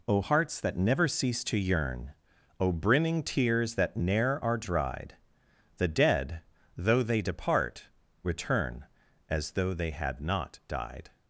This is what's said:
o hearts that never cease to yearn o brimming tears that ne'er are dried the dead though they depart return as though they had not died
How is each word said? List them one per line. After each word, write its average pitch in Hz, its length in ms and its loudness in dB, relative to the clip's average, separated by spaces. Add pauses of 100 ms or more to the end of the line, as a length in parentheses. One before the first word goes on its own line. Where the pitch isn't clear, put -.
o 101 140 4
hearts 151 420 0
that - 180 -2
never 131 300 2
cease - 380 -2
to 110 120 0
yearn 69 560 0 (460)
o 92 120 2
brimming 147 520 2
tears 117 520 0
that 90 200 0
ne'er 110 460 0
are 117 160 0
dried 80 580 -4 (640)
the 92 100 2
dead 80 540 2 (340)
though 113 280 2
they 110 180 0
depart 90 640 -2 (360)
return 82 600 -2 (440)
as 78 220 -2
though 95 220 0
they 82 160 -2
had 71 300 -4
not 82 480 -2
died 62 420 -8 (200)